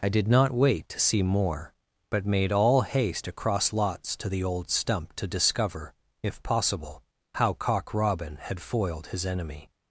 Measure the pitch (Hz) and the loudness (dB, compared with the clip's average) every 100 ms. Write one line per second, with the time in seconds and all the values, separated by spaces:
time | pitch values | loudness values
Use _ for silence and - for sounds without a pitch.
0 | 101 107 104 123 135 123 139 90 - - | 2 2 4 4 4 4 2 2 -4 -2
1 | - 107 92 98 92 - 85 _ _ _ | 0 2 2 2 2 -2 -8 _ _ _
2 | _ 104 98 101 95 101 110 135 110 135 | _ -2 0 0 2 4 6 4 2 0
3 | 107 - - - 113 101 - 107 104 87 | 0 -2 -8 -4 -2 0 0 2 0 -2
4 | - - 98 95 92 90 87 - - 98 | -8 -6 -4 -2 0 -2 -2 -2 0 -2
5 | 80 - 92 90 - - 107 82 78 _ | -2 -8 -6 0 0 0 -2 -4 -14 _
6 | _ _ 104 - - 117 - 92 73 - | _ _ -6 -6 -2 0 0 -2 -8 -14
7 | _ _ _ - 117 92 - 104 - 107 | _ _ _ 0 0 0 0 -2 0 0
8 | 107 87 80 73 - 90 - 120 92 80 | 0 0 -6 -10 -8 -8 -2 0 0 -2
9 | - 92 92 92 82 73 - _ _ | -6 -4 -2 -2 -4 -10 -16 _ _